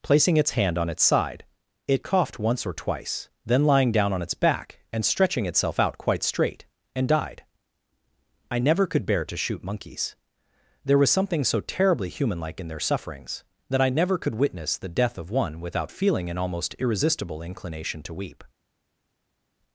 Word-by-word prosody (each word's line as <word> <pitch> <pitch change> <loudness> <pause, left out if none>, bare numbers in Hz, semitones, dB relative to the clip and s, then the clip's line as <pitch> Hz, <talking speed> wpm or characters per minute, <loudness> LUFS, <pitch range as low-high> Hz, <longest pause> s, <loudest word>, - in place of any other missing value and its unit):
Placing 155 +3 +5
its 150 -1 +4
hand 90 -4 +1
on 85 0 -1
its 85 - +1
side, - - +4 0.4
it 135 -1 +2
coughed 185 -9 0
once 115 +3 0
or 90 - -3
twice, - - -5 0.2
then 125 +6 +3
lying 135 -4 +5
down 105 -2 +2
on 95 -2 -1
its 85 0 -2
back - - 0
and 110 -1 -1
stretching 175 - +3
itself 90 - +1
out - - +2
quite - - -1
straight, - - 0 0.3
and 130 0 0
died. 155 +1 0 1.1
I 120 - -1
never 160 +10 +3
could - - -1
bear - - +1
to - - -8
shoot - - -2
monkeys. 100 +2 -5 0.7
There 140 0 +5
was 140 -1 +5
something 190 -6 +2
so 115 -4 +2
terribly 175 - +1
human 105 - -2
like 80 +3 -7
in 85 - -7
their 80 -1 -8
sufferings, 65 -4 -3 0.3
that 135 0 +2
I 130 - +4
never 175 +7 +2
could 115 - -3
witness 90 - 0
the 95 - -9
death 120 +7 0
of 85 +3 -9
one 95 - -1
without 85 0 -4
feeling 185 - 0
an 85 - -5
almost 90 -1 -3
irresistible 110 - 0
inclination 85 -3 -7
to 85 - -9
weep. 95 +1 -10
115 Hz, 180 wpm, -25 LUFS, 85-140 Hz, 1.1 s, Placing